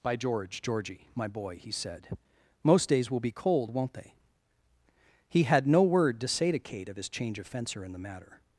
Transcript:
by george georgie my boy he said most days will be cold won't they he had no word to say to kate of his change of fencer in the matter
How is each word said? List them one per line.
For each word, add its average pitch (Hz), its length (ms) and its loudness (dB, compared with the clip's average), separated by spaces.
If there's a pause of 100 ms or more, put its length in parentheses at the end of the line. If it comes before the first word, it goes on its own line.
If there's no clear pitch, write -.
by 123 120 0
george 113 480 -4
georgie 107 500 -4
my 113 140 -4
boy 101 300 -8
he 110 120 -16
said 90 480 -8 (460)
most 165 260 6
days 127 220 2
will 127 80 -2
be 117 120 -2
cold 139 380 0
won't 123 240 -4
they - 220 -18 (1120)
he 170 160 4
had 135 240 4
no 170 160 8
word 160 380 2
to 127 60 -4
say 170 240 0
to 147 80 -2
kate 98 280 -10
of 98 80 -10
his 98 140 -10
change 110 280 -4
of 98 80 -10
fencer 113 380 -8
in 92 80 -10
the 92 80 -10
matter 92 400 -14 (180)